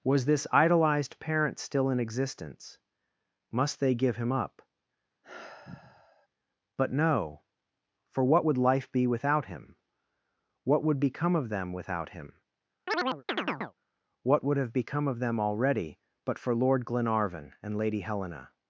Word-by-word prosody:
Was 135 -1 +3
this 150 0 +2
idolized 155 -4 +4
parent 155 -1 0
still 135 -2 0
in 130 -2 +1
existence? 115 - -6 0.7
Must 130 +5 0
they 135 -2 +3
give 125 -1 +1
him 120 +2 -2
up? 130 -7 -3 2.1
But 135 -1 0
no, 135 - +1 0.6
for 130 - -1
what 160 +5 +5
would 150 -4 +2
life 130 +1 +2
be 125 -1 +2
without 140 +5 +1
him? - - -15 0.9
What 145 +4 +3
would 150 -3 +2
become 160 +6 +1
of 150 -8 0
them 95 -4 -4
without 90 -3 -6
him? 80 -7 -16 1.8
What 140 +3 +3
would 145 0 +1
have 130 -4 -1
become 140 +4 -1
of 130 -4 -2
them 115 -2 -1
already, 105 - 0 0.3
but - - -3
for 125 - -1
Lord 130 +1 +2
Glenarvan 110 - -1
and 105 0 -7
Lady 110 -1 -1
Helena? 90 - -7
125 Hz, 135 wpm, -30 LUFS, 110-140 Hz, 2.1 s, what